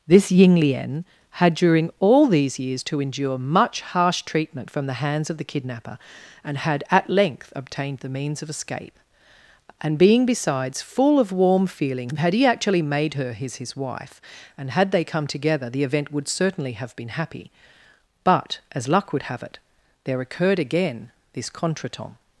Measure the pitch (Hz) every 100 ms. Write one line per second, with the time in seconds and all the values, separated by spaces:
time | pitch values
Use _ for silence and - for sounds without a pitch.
0 | - 185 - 185 185 175 151 127 120 147
1 | - _ _ - 175 160 175 165 165 _
2 | 190 262 294 165 139 - 131 127 - 147
3 | 139 131 139 131 127 175 240 - - 180
4 | 175 - - 160 160 135 107 147 139 123
5 | 143 151 151 160 151 147 127 117 - -
6 | - - - - - 139 165 147 - 185
7 | - 190 190 117 - - 127 - 139 135
8 | 139 135 147 151 156 151 - 135 - _
9 | _ _ _ _ _ _ - _ 156 151
10 | 190 233 254 240 - 135 131 - - -
11 | 277 294 196 185 185 190 190 - 143 127
12 | 123 147 175 208 269 233 - 180 147 147
13 | 156 139 127 107 131 - 123 135 135 113
14 | - - - - - - 135 175 196 190
15 | 160 160 147 143 151 156 120 131 139 147
16 | 139 147 139 - 185 185 131 110 127 -
17 | 117 131 160 - - _ _ _ _ _
18 | _ _ - 165 - - _ 143 123 180
19 | - 139 - 123 123 - _ _ _ _
20 | - 127 127 - 180 190 127 160 180 113
21 | 120 _ _ - - - 165 156 127 -
22 | - - _ _